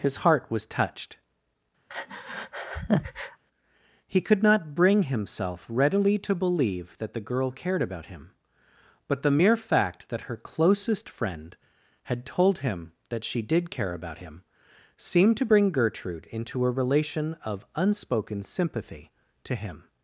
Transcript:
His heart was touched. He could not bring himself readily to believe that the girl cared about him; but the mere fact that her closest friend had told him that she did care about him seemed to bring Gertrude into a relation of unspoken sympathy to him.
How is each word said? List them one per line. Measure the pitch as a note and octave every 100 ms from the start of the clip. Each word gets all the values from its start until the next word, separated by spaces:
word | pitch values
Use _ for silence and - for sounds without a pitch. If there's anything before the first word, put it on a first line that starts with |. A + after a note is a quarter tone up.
His | C#3+ C3
heart | E3+ D3 -
was | A2+
touched. | - - G#2 - - - _ _ _ _ _ _ _ - - - - - - - - - - G3+ - - - - _ _ _ _ _ _ _
He | F#3+
could | - G3+
not | G#3+ G#3 D#3
bring | D3 F#3 G#3
himself | D3 B2 G2+ - F#2 F2 -
readily | A#2 C#3+ G3 G3 G3+
to | -
believe | F3+ F3+ F3+ A#2 F2+ E2+ -
that | G#2+
the | A#2
girl | G2+ B2+ C3
cared | B2+ F3+ F#3
about | A2+ F2+ -
him; | F2 E2+ _ _ _ _ _ _ _ _
but | C3
the | C#3+
mere | C#3+ F#3+ A#3
fact | - C#3 F#2+ - -
that | A2+ -
her | A#2
closest | - - E3 G3+ - G#3+ -
friend | - G#2 E2 E2 - _ _ _ _
had | - B2 B2+
told | - F#3+ F#3
him | C3+ F2+ D#2+ _ _
that | A#2
she | - A#2+
did | A2 E3 E3+
care | - G2
about | F2 E2 D#2
him | E2+ D#2+ _ _ _ - _ _
seemed | - F3 G#3 A3+
to |
bring | A3+ G#3+ G3+
Gertrude | C3+ A2+ - F#2+ E2 -
into | A2+ A#2 B2+ B2
a |
relation | B2 B2+ C#3+ D#3 D#3+ D3+ D#3+ A2
of | G2 - -
unspoken | F#3+ G#3 - A#2 - G2+
sympathy | G2+ - E3+ A2+ - D2+ D2+ _ _ _
to | -
him. | A#2 G2 D#2 _ _